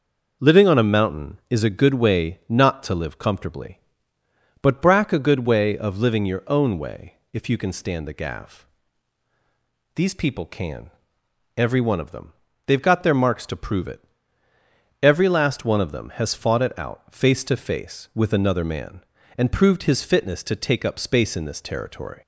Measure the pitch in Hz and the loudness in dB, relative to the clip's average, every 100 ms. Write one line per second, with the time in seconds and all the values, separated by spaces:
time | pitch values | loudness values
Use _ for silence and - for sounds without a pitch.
0 | _ _ _ _ 135 170 202 139 107 104 | _ _ _ _ 6 8 8 6 4 2
1 | 107 76 71 - _ 120 110 92 139 135 | 2 -2 -12 -16 _ 0 0 4 2 4
2 | 113 92 82 90 - 117 135 - - 90 | 2 2 0 -6 -2 4 4 2 -6 -4
3 | 80 - 110 95 87 69 58 92 _ _ | -4 -4 -4 -2 -8 -12 -16 -18 _ _
4 | _ _ _ _ _ _ 139 123 175 196 | _ _ _ _ _ _ -2 2 2 4
5 | 208 165 139 139 120 110 104 101 107 95 | 2 0 2 0 2 2 2 -2 -6 -2
6 | 120 110 101 92 - 143 139 87 67 50 | 0 0 -2 -4 -2 0 0 -2 -6 -10
7 | 85 _ _ 110 - 113 98 - 104 85 | -18 _ _ -10 -4 -4 -4 -6 -6 -6
8 | 76 73 76 55 50 - _ _ _ _ | -8 -8 -10 -10 -14 -20 _ _ _ _
9 | _ _ _ _ _ _ _ _ _ - | _ _ _ _ _ _ _ _ _ -4
10 | 185 - 151 123 82 - 87 64 58 _ | -4 -2 -4 -4 -12 -8 -8 -8 -16 _
11 | _ _ _ _ _ - 117 127 117 95 | _ _ _ _ _ -2 0 0 0 -2
12 | 73 - - _ _ _ - 135 180 175 | -6 -14 -18 _ _ _ -2 0 2 2
13 | 175 139 127 113 - 92 - 95 80 - | 2 2 2 -2 -8 -12 -4 -4 -4 -12
14 | _ _ _ _ _ _ _ _ _ _ | _ _ _ _ _ _ _ _ _ _
15 | 139 147 190 175 143 - 117 104 85 69 | 4 4 2 2 0 -2 0 0 0 -6
16 | 57 - 113 - 113 117 127 - 67 - | -12 -6 -4 -2 0 0 -2 -4 -10 -12
17 | _ - 131 131 - 131 - 73 - - | _ 0 2 2 -2 -6 -4 -6 -8 -18
18 | - 110 110 101 98 87 82 78 50 92 | -10 -4 0 2 0 0 -4 -6 -10 -16
19 | _ _ _ - 123 - 196 185 - 135 | _ _ _ -2 -2 2 2 2 0 -2
20 | - - 92 85 - 107 - 123 107 - | 0 -2 0 -8 -6 -6 -2 -2 -2 -6
21 | - 123 110 92 76 - - 69 52 - | 0 0 0 -4 -8 -10 -10 -10 -10 -12
22 | 57 - | -14 -12